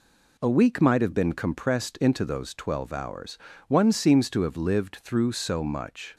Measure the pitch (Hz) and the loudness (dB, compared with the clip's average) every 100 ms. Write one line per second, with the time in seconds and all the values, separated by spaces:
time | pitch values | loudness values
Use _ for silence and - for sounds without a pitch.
0 | _ _ _ _ 123 127 240 - 143 123 | _ _ _ _ 0 4 4 4 4 4
1 | 110 101 85 80 92 76 - 127 - - | 2 2 0 0 -4 -2 -2 -2 -6 0
2 | 131 127 73 69 65 - - 71 64 71 | 0 2 -4 -6 -8 -10 -6 -6 -6 -8
3 | 64 50 50 - - - _ 151 220 208 | -8 -12 -16 -18 -20 -20 _ 2 4 4
4 | 160 139 120 110 82 82 82 101 95 - | 4 4 4 -2 -2 -2 0 0 -2 -14
5 | - 120 120 117 - 85 76 73 55 - | -4 -2 -2 -4 -4 -4 -2 -4 -8 -14
6 | - | -20